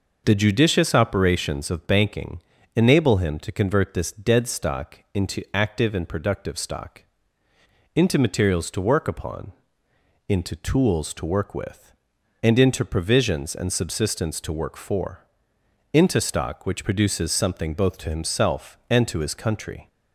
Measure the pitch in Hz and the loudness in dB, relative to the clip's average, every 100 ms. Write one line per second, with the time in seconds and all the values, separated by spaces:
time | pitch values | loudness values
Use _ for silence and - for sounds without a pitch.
0 | _ _ - 104 107 101 165 - 165 131 | _ _ 0 4 4 4 2 2 2 2
1 | 117 101 92 90 - 71 - 82 - 101 | 2 2 2 2 -2 -6 -6 -8 0 2
2 | 104 - 73 82 _ _ _ - 117 156 | 2 -4 -12 -14 _ _ _ 2 6 6
3 | 151 98 85 76 - - 98 101 95 92 | 6 2 0 -4 -8 -2 0 0 0 -4
4 | 82 - 101 120 117 - 85 65 - - | -6 -4 2 2 2 -6 -4 -4 -8 -16
5 | _ 101 95 - - 98 107 - 113 101 | _ -4 -4 -6 -6 -2 -2 0 -2 -2
6 | 82 85 101 95 - - - 64 - - | -6 -4 -4 -4 -8 -10 -10 -10 -12 -20
7 | _ _ _ _ _ _ _ _ _ - | _ _ _ _ _ _ _ _ _ 0
8 | 180 151 120 - 101 87 - - 92 151 | 2 4 2 2 2 2 -2 -4 0 0
9 | - - 64 50 98 _ _ _ _ _ | 0 -6 -10 -12 -14 _ _ _ _ _
10 | _ _ - 95 85 82 - 131 127 82 | _ _ -2 -2 -2 -8 -2 2 2 0
11 | 76 - 80 98 98 71 - - _ _ | -4 -8 -4 -4 -4 -8 -10 -14 _ _
12 | _ _ _ _ 113 117 131 - 110 107 | _ _ _ _ 2 6 6 4 -2 -2
13 | 87 127 113 76 69 - 90 - 85 - | 2 2 2 -2 -4 -6 -4 -4 -4 -2
14 | 107 - 82 - - 78 76 - - 101 | -4 -2 -4 -6 -6 -6 -6 -8 -6 -4
15 | - - _ _ _ _ _ _ _ 147 | -4 -10 _ _ _ _ _ _ _ 2
16 | 180 117 - - 64 - - 92 - 98 | 4 2 -2 -4 -4 -6 -6 -4 -4 0
17 | 104 - 82 - 98 - 80 78 95 - | 0 0 -2 0 -2 -2 -6 0 -2 -2
18 | 82 80 80 - 101 67 - _ _ 123 | -6 -6 -6 0 0 0 -8 _ _ 0
19 | 117 82 73 - 113 107 - - - _ | 0 -2 -4 -4 -4 -4 -8 -14 -18 _
20 | _ | _